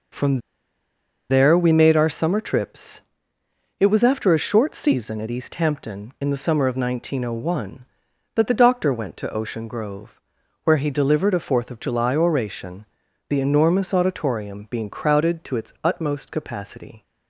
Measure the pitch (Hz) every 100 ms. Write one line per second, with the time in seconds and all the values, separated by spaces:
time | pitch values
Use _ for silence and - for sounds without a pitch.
0 | _ - 143 135 _ _ _ _ _ _
1 | _ _ _ 135 139 170 170 160 160 156
2 | 156 - 165 202 214 120 101 - - -
3 | _ _ _ _ _ _ _ _ 196 208
4 | 240 269 190 160 - 208 277 - - 131
5 | 110 110 107 123 - - 160 147 - 101
6 | 107 _ 143 139 - 151 131 123 123 123
7 | - 135 123 117 143 170 101 - - _
8 | _ _ _ - 220 226 247 247 151 113
9 | 98 - - 107 110 117 113 120 104 98
10 | 110 _ _ _ _ _ - 156 147 139
11 | 139 151 196 185 - 123 - 117 - 120
12 | 120 143 170 151 107 - 92 92 - _
13 | _ _ _ 139 135 147 160 185 190 185
14 | 180 - 139 113 104 101 104 117 107 -
15 | 151 147 165 165 - 120 - _ 165 -
16 | 156 143 - 151 - 110 101 - 107 110
17 | _ _